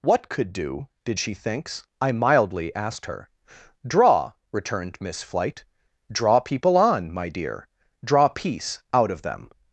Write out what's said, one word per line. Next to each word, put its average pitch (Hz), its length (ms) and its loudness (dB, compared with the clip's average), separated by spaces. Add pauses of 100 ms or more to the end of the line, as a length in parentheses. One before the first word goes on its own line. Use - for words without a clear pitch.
What 202 260 2
could 107 220 -4
do, 80 360 -6 (180)
did 113 140 -4
she - 160 -6
thinks? - 500 -8 (180)
I 135 120 0
mildly 113 600 2
asked 104 340 -8
her. - 220 -12 (560)
"Draw," 135 460 4 (220)
returned 92 480 -6
Miss 90 220 -8
Flite. 95 420 -4 (440)
"Draw 113 300 4
people 175 380 2
on, 165 340 2
my 87 180 -6
dear. 76 380 -8 (380)
Draw 143 240 4
peace - 520 -6 (120)
out 117 180 4
of 87 120 -8
them. 52 260 -8 (240)